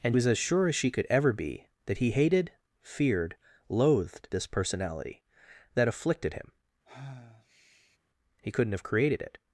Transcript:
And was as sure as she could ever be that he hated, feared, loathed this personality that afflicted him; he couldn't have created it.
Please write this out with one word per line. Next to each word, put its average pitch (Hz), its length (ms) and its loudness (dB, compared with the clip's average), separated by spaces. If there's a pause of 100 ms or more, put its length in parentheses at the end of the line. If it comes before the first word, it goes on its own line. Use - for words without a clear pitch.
And 120 140 2
was 123 160 4
as 117 120 4
sure 180 300 2
as 147 60 0
she 127 160 0
could - 180 -2
ever 135 240 4
be 76 340 -6 (200)
that 101 120 -2
he 117 140 2
hated, 160 400 2 (280)
feared, 92 560 -2 (320)
loathed 117 600 2
this 92 160 -4
personality 92 800 -6 (500)
that 120 140 2
afflicted - 460 -4
him; - 180 -14 (1900)
he 110 100 -6
couldn't 110 220 0
have 92 100 -8
created 123 360 0
it. - 180 -12 (160)